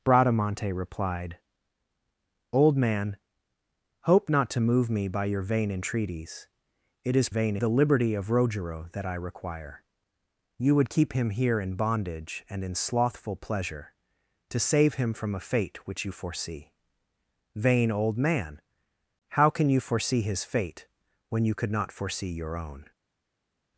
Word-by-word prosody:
Bradamante 110 Hz, -6 st, +4 dB
replied: 90 Hz, -1 st, -5 dB, 1.2 s
"Old 145 Hz, +2 st, +6 dB
man, 105 Hz, -5 st, 0 dB, 0.8 s
hope 180 Hz, 0 st, +5 dB
not 140 Hz, -5 st, +3 dB
to 120 Hz, -, 0 dB
move 120 Hz, +1 st, +3 dB
me 100 Hz, -3 st, -1 dB
by 100 Hz, +2 st, -2 dB
your 100 Hz, -1 st, -2 dB
vain 110 Hz, +1 st, 0 dB
entreaties. 95 Hz, -4 st, -5 dB, 0.6 s
It 125 Hz, +1 st, +1 dB
is 130 Hz, -3 st, +4 dB
vain 110 Hz, -2 st, 0 dB
the 115 Hz, +3 st, 0 dB
liberty 125 Hz, -2 st, +4 dB
of 100 Hz, 0 st, -4 dB
Rogero 100 Hz, -9 st, 0 dB
that 100 Hz, 0 st, -7 dB
I 90 Hz, -1 st, -4 dB
require. 85 Hz, -3 st, -9 dB, 0.7 s
You 140 Hz, +4 st, +4 dB
would 140 Hz, -1 st, +4 dB
keep 155 Hz, -1 st, +2 dB
him 120 Hz, -4 st, 0 dB
here 115 Hz, +1 st, +1 dB
in 95 Hz, -2 st, -5 dB
bondage 95 Hz, -7 st, -3 dB
and 100 Hz, -1 st, -6 dB
in 90 Hz, -1 st, -6 dB
slothful 120 Hz, -1 st, 0 dB
pleasure, 90 Hz, -10 st, -6 dB, 0.5 s
to 120 Hz, -, -2 dB
save 150 Hz, +4 st, +4 dB
him 120 Hz, -4 st, -1 dB
from 110 Hz, -1 st, -4 dB
a 95 Hz, -, -7 dB
fate -, -, -2 dB
which 95 Hz, +2 st, -5 dB
you 100 Hz, -, -5 dB
foresee. 85 Hz, -4 st, -8 dB, 0.8 s
Vain 120 Hz, +1 st, +4 dB
old 110 Hz, +1 st, 0 dB
man! 125 Hz, -, 0 dB, 0.7 s
how 150 Hz, +1 st, +7 dB
can 155 Hz, -2 st, +1 dB
you 135 Hz, -1 st, +5 dB
foresee 120 Hz, 0 st, 0 dB
his 105 Hz, -3 st, -2 dB
fate -, -, -4 dB, 0.4 s
when 115 Hz, 0 st, 0 dB
you 110 Hz, -1 st, +2 dB
could 110 Hz, +1 st, -3 dB
not 105 Hz, -2 st, -2 dB
foresee 95 Hz, -1 st, -5 dB
your 85 Hz, 0 st, -6 dB
own? 75 Hz, -3 st, -10 dB
105 Hz, 150 wpm, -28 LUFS, 95-120 Hz, 1.2 s, how